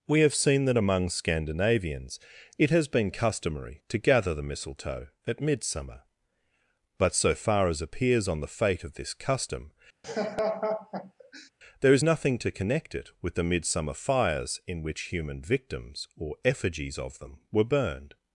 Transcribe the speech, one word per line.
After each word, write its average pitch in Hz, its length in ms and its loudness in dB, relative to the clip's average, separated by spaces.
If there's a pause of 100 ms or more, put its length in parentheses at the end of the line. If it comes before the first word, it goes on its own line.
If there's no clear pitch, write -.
We 156 140 4
have 151 140 6
seen 139 300 4
that 127 120 4
among 95 320 4
Scandinavians 80 1080 0 (380)
it 151 120 4
has 160 180 4
been 107 240 0
customary 73 800 -4
to 110 100 -2
gather 107 340 4
the 73 100 -4
mistletoe 69 640 -8 (200)
at 120 120 -4
midsummer. 80 640 -4 (960)
But 92 180 4
so 82 200 4
far 101 320 2
as 80 140 0
appears 117 460 0
on 80 140 -2
the 73 120 -8
fate 101 320 0
of 73 100 -12
this - 200 -10
custom, - 580 -4 (2000)
there 135 140 8
is 139 100 4
nothing 151 380 2
to 95 120 -2
connect 117 420 -2
it - 160 -8 (120)
with 87 140 -4
the 87 100 0
midsummer 82 500 0
fires 92 720 0
in 85 160 -6
which 78 300 -6
human 71 300 -4
victims 71 760 -4
or 76 280 -8
effigies 78 540 -2
of 65 200 -10
them - 240 -18 (100)
were 107 120 4
burned. 95 520 -2 (180)